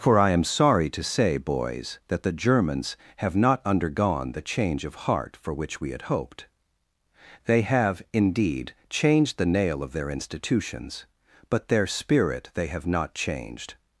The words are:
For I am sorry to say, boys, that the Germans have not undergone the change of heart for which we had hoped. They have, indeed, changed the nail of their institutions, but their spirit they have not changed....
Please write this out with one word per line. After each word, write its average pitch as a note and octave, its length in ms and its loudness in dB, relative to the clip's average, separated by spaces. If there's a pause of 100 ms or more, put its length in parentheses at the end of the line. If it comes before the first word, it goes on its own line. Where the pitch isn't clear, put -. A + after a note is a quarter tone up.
For A#2 160 6
I G2+ 140 6
am F2 120 4
sorry G#2 460 4
to D#2+ 140 -8
say, E2+ 340 0
boys, B1+ 680 -6
that F2+ 160 -2
the F#2+ 80 0
Germans E2 680 0 (200)
have F#2 180 -4
not B2 280 2
undergone E2+ 680 0
the D#2 100 -8
change E2 420 -2
of D2 120 -10 (100)
heart D#2 340 -2
for D#2+ 140 -6
which D2 260 -8
we C#2+ 120 -6
had C2 180 -10
hoped. E2+ 380 -6 (1000)
They A#2 160 4
have, G#2+ 400 0 (100)
indeed, F#2 640 2 (160)
changed D3+ 480 2
the F#2 80 0
nail E2+ 380 2
of C2+ 80 -10
their D2 180 -4
institutions, - 960 -4 (460)
but A2+ 160 -2
their A2 180 2
spirit F2 720 0
they F2 100 -2
have D#2 220 -6
not F2 260 -2
changed.... A#1 600 -8 (240)